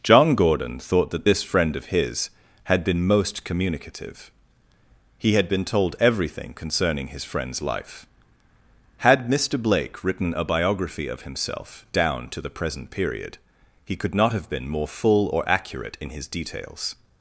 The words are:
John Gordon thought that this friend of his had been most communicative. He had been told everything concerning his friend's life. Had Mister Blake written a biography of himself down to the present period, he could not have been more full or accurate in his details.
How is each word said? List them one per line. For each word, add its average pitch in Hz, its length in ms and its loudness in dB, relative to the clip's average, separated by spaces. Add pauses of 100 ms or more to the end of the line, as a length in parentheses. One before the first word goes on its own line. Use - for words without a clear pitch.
John 139 300 8
Gordon 69 460 2
thought 90 320 2
that 82 160 0
this 101 180 4
friend 82 320 2
of 71 120 -6
his 71 440 -2 (340)
had 92 200 2
been 87 200 2
most 101 380 2
communicative. - 880 -6 (880)
He 110 140 2
had 98 160 4
been 95 160 0
told 95 340 0
everything 110 540 0
concerning 76 560 -2
his 69 160 -12
friend's 65 380 -6
life. 58 420 -8 (920)
Had 127 320 4
Mister 139 260 0
Blake 98 480 0
written 92 300 0
a 85 100 -2
biography 85 600 -2
of 62 160 -8
himself - 680 -10
down 71 360 0
to 76 140 -10
the 71 80 -8
present 71 400 -6
period, 58 480 -6 (460)
he 92 120 -4
could 90 180 -4
not 110 180 2
have 90 180 -6
been 65 180 -6
more 76 180 -2
full 104 420 2
or - 200 -2
accurate 65 500 -4
in 73 120 -10
his 73 160 -10
details. - 680 -8 (240)